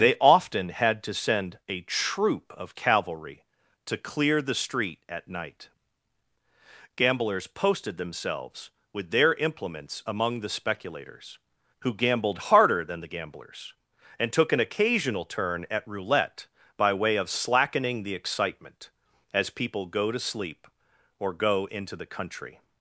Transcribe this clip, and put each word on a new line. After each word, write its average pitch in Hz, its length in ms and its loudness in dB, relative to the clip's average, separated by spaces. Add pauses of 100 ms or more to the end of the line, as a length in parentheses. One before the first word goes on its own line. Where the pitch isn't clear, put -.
They 117 180 8
often 135 500 6
had 110 340 0
to 107 100 -6
send 98 540 -2
a 92 140 -6
troop - 760 -2
of 95 160 -10
cavalry 82 720 0 (420)
to 110 120 -4
clear 147 440 0
the 131 140 -4
street 104 420 -4 (100)
at 85 200 -10
night. 85 420 -12 (1300)
Gamblers 117 500 2
posted 185 520 -2
themselves 82 760 -8 (220)
with 92 180 -6
their 139 240 4
implements 87 720 -6
among 113 320 -2
the 104 100 -6
speculators, - 880 -8 (440)
who 123 120 -2
gambled 107 560 0
harder 156 340 6
than 85 180 -6
the 82 60 -12
gamblers, 78 680 -12 (420)
and 117 140 -2
took - 220 4
an 127 60 2
occasional 139 680 0
turn 87 420 -4
at 107 160 -2
roulette 104 600 -2 (300)
by 104 160 4
way 107 240 2
of 92 140 -2
slackening 123 720 0
the 101 100 -6
excitement; - 760 -6 (420)
as 101 160 2
people 95 380 -4
go 104 240 0
to 123 80 -4
sleep, 98 480 -8 (520)
or 98 140 -4
go 98 380 2
into 101 260 -10
the 92 80 -10
country. - 560 -10 (200)